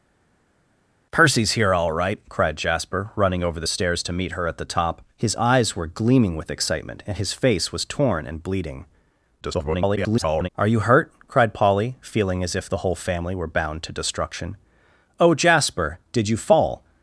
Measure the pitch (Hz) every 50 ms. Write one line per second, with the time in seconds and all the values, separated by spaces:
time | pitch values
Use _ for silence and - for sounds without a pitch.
0 | _ _ _ _ _ _ _ _ _ _ _ _ _ _ _ _ _ _ _ _
1 | _ _ - - 160 147 - 135 110 95 - 120 110 95 92 87 85 85 78 82
2 | 90 95 107 - _ - - - 95 80 78 76 - 85 82 80 - _ - 92
3 | 98 107 - 107 98 92 90 90 87 87 82 82 78 - - - 95 87 87 85
4 | - - 87 87 92 85 85 90 87 82 78 - 80 - - 92 85 82 82 -
5 | - _ _ _ - 107 95 - 113 120 127 131 117 - - 92 85 82 - -
6 | 110 117 131 131 113 92 82 78 - - 73 - - - 92 71 50 58 - -
7 | - - 95 82 101 - - - - 131 107 82 - - - 87 - _ - -
8 | 196 151 90 80 67 62 82 80 80 90 95 95 85 78 67 67 - _ _ _
9 | _ _ _ _ _ _ _ _ - - - - 73 76 82 90 92 101 101 98
10 | 95 104 107 117 - 80 78 80 87 90 _ - 101 107 117 113 98 113 123 156
11 | 160 - _ _ - _ - 135 120 107 - - 107 101 98 101 110 123 131 _
12 | - - - 110 101 95 92 90 90 87 - 95 - - 95 - - 95 87 -
13 | - - 90 85 85 87 95 92 82 78 - 85 80 76 78 80 - - 69 -
14 | 80 - - - 80 - - - 82 87 101 - _ _ _ _ _ _ _ _
15 | _ _ _ - 175 170 165 135 - 170 170 151 131 - - - 82 73 78 -
16 | _ _ - 123 107 101 113 107 - - 214 160 104 67 60 - _ _ _ _